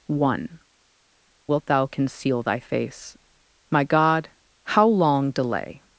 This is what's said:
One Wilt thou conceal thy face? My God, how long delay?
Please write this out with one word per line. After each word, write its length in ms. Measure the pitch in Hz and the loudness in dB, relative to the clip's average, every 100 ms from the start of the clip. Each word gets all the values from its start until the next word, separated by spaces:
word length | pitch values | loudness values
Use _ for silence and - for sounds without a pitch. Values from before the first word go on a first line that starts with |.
| - | -4
One 520 | 147 135 107 78 165 _ _ _ _ _ _ _ _ - | 0 0 0 -6 -16 _ _ _ _ _ _ _ _ -4
Wilt 200 | 147 - | -4 0
thou 200 | 135 135 | 0 0
conceal 560 | - 135 - 135 123 | -2 -4 -2 -2 -2
thy 180 | 117 113 | -2 -6
face? 560 | - 120 117 - - - _ _ _ _ _ | -4 -4 -4 -10 -20 -20 _ _ _ _ _
My 140 | 151 | 0
God, 440 | 139 156 160 160 156 _ _ _ | 2 2 4 0 -4 _ _ _
how 220 | - 208 220 | 0 4 4
long 440 | 208 160 139 139 | 4 2 2 0
delay? 520 | 135 123 98 - - _ | -2 -2 -4 -6 -16 _